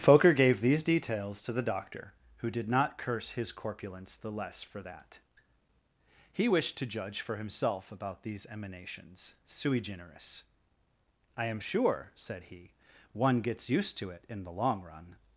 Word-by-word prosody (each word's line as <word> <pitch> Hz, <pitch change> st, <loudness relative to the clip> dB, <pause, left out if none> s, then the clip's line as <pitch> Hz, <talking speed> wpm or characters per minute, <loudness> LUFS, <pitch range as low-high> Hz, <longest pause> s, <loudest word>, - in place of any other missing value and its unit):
Foker 145 Hz, +5 st, +11 dB
gave 130 Hz, -3 st, +7 dB
these 135 Hz, +6 st, +6 dB
details 110 Hz, -11 st, 0 dB
to 120 Hz, -, -3 dB
the 125 Hz, -, +1 dB
doctor, 115 Hz, -3 st, -5 dB, 0.2 s
who 115 Hz, -, -3 dB
did 115 Hz, -1 st, -4 dB
not 130 Hz, +5 st, +3 dB
curse 120 Hz, -3 st, -3 dB
his 120 Hz, -2 st, -3 dB
corpulence 95 Hz, -3 st, -7 dB
the 110 Hz, -, -9 dB
less 105 Hz, -1 st, -5 dB
for -, -, -11 dB
that. -, -, -14 dB, 1.1 s
He 210 Hz, +5 st, +2 dB
wished 175 Hz, -9 st, +3 dB
to 135 Hz, -, -2 dB
judge 105 Hz, -3 st, -5 dB
for 115 Hz, -, -4 dB
himself 100 Hz, -2 st, -2 dB
about 100 Hz, -3 st, -9 dB
these 105 Hz, -2 st, -7 dB
emanations, 90 Hz, -3 st, -9 dB
sui 135 Hz, -4 st, 0 dB
generis. 90 Hz, -7 st, -8 dB, 0.9 s
"I 115 Hz, -, -1 dB
am 110 Hz, -1 st, -3 dB
sure," 100 Hz, -, +1 dB
said -, -, -9 dB
he, 90 Hz, -1 st, -18 dB, 0.4 s
"one 125 Hz, +2 st, +4 dB
gets 120 Hz, +1 st, -2 dB
used 195 Hz, +9 st, +2 dB
to 95 Hz, -4 st, -5 dB
it 85 Hz, -, -17 dB
in 100 Hz, -4 st, -8 dB
the 85 Hz, -, -11 dB
long 105 Hz, 0 st, 0 dB
run." 85 Hz, +2 st, -17 dB
110 Hz, 165 wpm, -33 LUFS, 95-125 Hz, 1.1 s, Foker